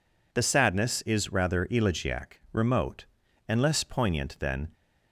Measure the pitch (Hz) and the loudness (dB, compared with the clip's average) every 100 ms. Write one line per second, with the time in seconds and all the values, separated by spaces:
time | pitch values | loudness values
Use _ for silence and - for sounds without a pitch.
0 | _ _ _ - 117 143 120 92 113 - | _ _ _ -2 2 4 4 2 0 -2
1 | - 107 - 98 90 90 90 120 107 82 | 0 -2 0 0 2 0 0 2 2 0
2 | 69 64 - - - 110 117 123 67 - | -4 -6 -8 -20 -6 -2 0 0 -2 -8
3 | - _ _ _ - 113 143 151 - - | -20 _ _ _ -2 0 2 0 -4 -2
4 | 113 78 67 - 71 67 78 _ _ _ | 0 0 -4 -4 -4 -4 -6 _ _ _
5 | _ | _